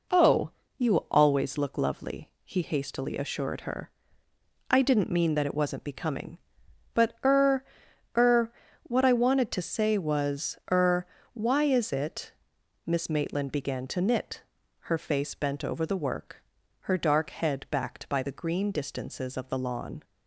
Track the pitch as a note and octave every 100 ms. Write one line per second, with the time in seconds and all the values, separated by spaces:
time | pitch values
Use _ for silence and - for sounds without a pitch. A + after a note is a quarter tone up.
0 | _ F4+ D4 A#3+ - _ _ _ A#3+ F#3
1 | - D3 D3+ C#3 C#3 - C#3+ - C3+ -
2 | - - - _ _ F#3 E3 D3 C#3+ -
3 | C3+ - - - C#3 - - - - _
4 | _ _ _ _ _ _ _ C4 C4 A3+
5 | - F3 E3+ D3+ C#3+ - D3 C3 - C#3
6 | E3 - - E3+ _ _ - - _ -
7 | A3+ - C4 C#4 C#4 C4+ _ - _ _
8 | _ - A#3+ A#3+ A3+ _ _ _ - B3
9 | C4 A#3+ B3 C4+ A3+ - - - G#3+ G#3+
10 | D#3 D3 C#3+ C#3+ - - - F3+ F3+ F3+
11 | F3+ - _ - A3 C#4 D4 B3+ A3 C3+
12 | D3+ - - _ _ _ _ _ - E3+
13 | - D3+ D3 C#3+ C#3 C#3+ C#3 C3 C3 -
14 | F#3+ A#3+ - - _ _ _ _ - E3
15 | - C#3 C#3+ - C#3+ C#3+ C3 D#3+ D#3+ G3
16 | C#3+ - _ - _ _ _ _ - F3+
17 | D#3+ D3 D#3 - D#3+ C#3 - C#3+ B2 -
18 | - C#3 C3 - E3 F3 G3+ F3 C3+ -
19 | B2+ - C3 C3 B2+ C3 B2+ A#2+ - D3+
20 | _ _